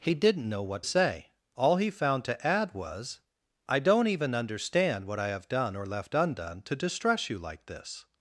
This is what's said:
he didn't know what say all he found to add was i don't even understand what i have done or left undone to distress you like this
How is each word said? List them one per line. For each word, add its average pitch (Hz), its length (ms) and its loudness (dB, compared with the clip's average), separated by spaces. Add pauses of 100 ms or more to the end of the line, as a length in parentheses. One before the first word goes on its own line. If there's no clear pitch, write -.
he 170 140 2
didn't 160 340 2
know 101 140 -2
what 98 200 -6
say 143 460 0 (260)
all 147 220 6
he 208 120 2
found 139 360 0
to 123 220 -2
add 190 260 0
was 92 480 -8 (480)
i 135 100 4
don't 208 280 6
even 151 280 0
understand 113 720 0
what 104 100 -4
i 101 120 -2
have 98 180 -6
done 123 300 -2
or 101 80 -6
left 98 280 -6
undone 104 500 -2
to - 120 -4
distress 220 540 -2
you 104 80 -4
like 82 300 -10
this - 380 -12 (160)